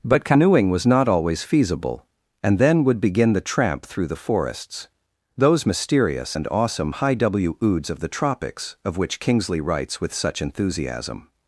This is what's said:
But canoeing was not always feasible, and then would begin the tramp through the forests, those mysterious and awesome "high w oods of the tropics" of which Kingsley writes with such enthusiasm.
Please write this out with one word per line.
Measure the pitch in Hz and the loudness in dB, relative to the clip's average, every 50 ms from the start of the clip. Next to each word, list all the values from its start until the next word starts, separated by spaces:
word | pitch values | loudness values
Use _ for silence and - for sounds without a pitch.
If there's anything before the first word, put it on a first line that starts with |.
| - | 2
But | 113 123 - - | 2 0 0 4
canoeing | - 143 139 160 190 190 139 101 95 | 4 4 6 6 6 6 4 4 4
was | 90 90 - | 2 2 4
not | 120 127 131 135 | 4 4 4 4
always | 120 95 85 80 85 82 - - | 2 2 2 2 0 -2 -4 -2
feasible, | - - 156 123 85 85 67 67 62 60 - _ _ _ _ _ _ _ _ | 0 2 2 2 2 -2 -4 -4 -6 -8 -8 _ _ _ _ _ _ _ _
and | - 101 101 | 0 0 4
then | 92 127 151 165 165 143 | 4 4 4 4 4 4
would | 131 123 104 | 2 2 2
begin | 107 101 90 113 117 113 107 | 0 0 2 4 2 4 2
the | 95 | 0
tramp | - - - - 127 95 71 64 - | -2 -2 -2 0 0 0 -2 -4 -8
through | - - 101 87 | -10 -6 -4 -4
the | 71 80 | -4 -4
forests, | - - - 117 95 71 62 58 - - _ - - - _ _ _ _ _ _ _ _ _ _ | -8 -4 -2 0 0 0 -2 -6 -10 -14 _ -14 -16 -16 _ _ _ _ _ _ _ _ _ _
those | - 131 147 170 156 - | 2 2 2 2 2 0
mysterious | 110 87 - - - 147 139 117 85 69 62 64 - - | -2 -2 -2 -2 0 2 2 2 2 -2 -4 -8 -6 -6
and | 78 78 - | -6 -6 -2
awesome | 80 107 117 82 - - 78 78 76 | -2 -2 -2 -2 -2 -4 -4 -4 -4
"high | - 139 139 135 | -2 -2 -2 0
w | 107 117 107 95 101 92 85 87 | 0 0 0 2 0 0 -2 -2
oods | _ 117 107 95 82 73 - | _ 0 2 2 0 -2 -4
of | 82 73 | -8 -6
the | 82 80 | -6 -8
tropics" | - - 151 143 127 _ - 60 - - - - - _ _ | -6 -4 -4 -4 -4 _ -8 -10 -8 -10 -14 -14 -14 _ _
of | 101 82 | -6 -2
which | 92 90 80 - - | -2 -4 -4 -4 -4
Kingsley | - 139 123 117 95 - 90 80 | 0 2 2 2 2 0 -4 -4
writes | 73 80 82 73 65 - - - | -2 -2 -2 -4 -4 -6 -6 -8
with | 82 80 - | -6 -6 -6
such | - - 80 - - | -4 -4 -4 -4 -4
enthusiasm. | 78 69 - - 101 95 80 82 71 64 60 58 - - 57 50 - _ _ _ _ | -6 -6 -4 -2 -2 -2 -2 -4 -6 -6 -6 -8 -8 -10 -12 -12 -14 _ _ _ _